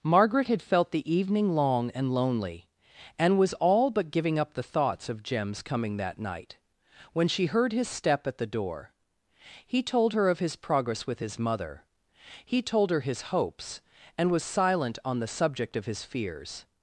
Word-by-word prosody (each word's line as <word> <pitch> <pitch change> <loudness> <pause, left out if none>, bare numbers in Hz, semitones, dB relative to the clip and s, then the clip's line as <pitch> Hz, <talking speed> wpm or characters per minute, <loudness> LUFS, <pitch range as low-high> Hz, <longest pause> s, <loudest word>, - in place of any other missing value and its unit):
Margaret 215 - +6
had 230 -2 +1
felt 175 -2 +3
the 160 -1 -2
evening 195 +1 +2
long 130 -5 +2
and 130 +1 -2
lonely; 105 -9 -2 0.5
and 175 +4 +5
was 190 -1 +4
all 215 +10 +5
but 200 -10 -2
giving 165 -2 +1
up 150 0 -1
the 125 - -5
thoughts - - -1
of 110 -3 -7
Jem's 105 -5 -3
coming 115 -7 -3
that 95 -2 -6
night, - - -8 0.6
when 170 +1 +3
she 180 +1 +1
heard 230 +5 +2
his 245 0 0
step 145 -4 0
at 135 - -4
the 115 - -3
door. 105 -3 -6 0.7
He 255 +1 +1
told 230 -3 +2
her 205 -3 +3
of 175 -2 +2
his 170 -5 -2
progress 125 -8 -1
with 125 -3 -5
his 110 -1 -7
mother; 115 -2 -4 0.6
he 250 0 0
told 210 -4 +2
her 160 -3 +2
his 135 -3 -5
hopes, - - -3 0.4
and 175 +2 +2
was 165 -3 +1
silent 185 - +1
on 130 -2 -2
the 115 - -3
subject 130 -4 -2
of 115 -1 -4
his 110 -2 -5
fears. - - -7
155 Hz, 185 wpm, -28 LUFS, 120-190 Hz, 0.7 s, Margaret